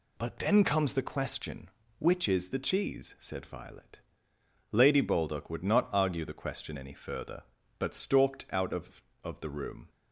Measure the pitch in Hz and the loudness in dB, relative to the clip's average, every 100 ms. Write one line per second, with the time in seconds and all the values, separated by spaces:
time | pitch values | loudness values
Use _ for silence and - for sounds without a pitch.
0 | _ _ 117 - 147 208 196 151 147 - | _ _ -8 -4 4 6 6 2 2 0
1 | - - 135 - - - 87 _ _ _ | -2 -2 -2 -2 -4 -10 -14 _ _ _
2 | 165 180 - 92 - 131 - 190 202 60 | 2 2 2 2 2 -4 0 -2 -2 -8
3 | - - - 69 - 62 53 50 _ - | -14 -14 -10 -10 -10 -12 -12 -16 _ -20
4 | _ _ _ _ _ _ _ 107 139 143 | _ _ _ _ _ _ _ 4 6 6
5 | 104 90 78 73 - 82 92 117 - 101 | 2 2 2 -4 -4 -4 2 2 2 0
6 | 95 85 78 76 78 69 - 73 67 67 | 2 0 -4 -6 -8 -8 -10 -10 -10 -12
7 | - 65 57 53 - _ _ _ 98 - | -8 -6 -6 -12 -16 _ _ _ -4 -4
8 | - 135 135 135 - 95 92 90 - - | 2 4 4 0 -4 -2 -2 -4 -8 -20
9 | _ _ 85 80 78 71 64 55 - _ | _ _ -10 -8 -8 -6 -6 -8 -18 _
10 | _ | _